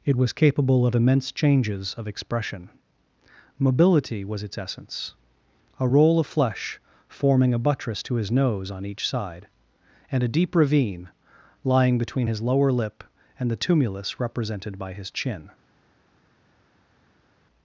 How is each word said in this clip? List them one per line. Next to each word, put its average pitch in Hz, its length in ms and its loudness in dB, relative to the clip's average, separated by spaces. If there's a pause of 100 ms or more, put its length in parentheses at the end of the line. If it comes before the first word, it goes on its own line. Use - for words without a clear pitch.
It 135 140 0
was 123 160 0
capable 131 540 2
of 117 80 0
immense 127 360 2
changes 107 640 0
of 107 120 -10
expression: 101 640 -8 (880)
mobility 135 680 2
was 101 160 -6
its 104 160 -10
essence, - 560 -12 (680)
a 131 80 0
roll 151 320 6
of 156 80 2
flesh - 540 -2 (260)
forming 131 460 2
a 120 60 0
buttress 123 460 -2
to 127 100 -4
his 107 180 -2
nose 113 380 0
on 98 160 -8
each 101 200 -8
side, 95 420 -8 (600)
and 127 140 0
a 120 60 0
deep 170 260 0
ravine 131 540 2 (560)
lying 127 340 4
between 117 300 -2
his 110 160 -2
lower 135 320 2
lip 113 300 -4 (360)
and 123 100 -2
the 113 60 -2
tumulus 110 640 0
represented 107 580 -6
by 95 140 -8
his 95 180 -12
chin. 92 400 -8 (2250)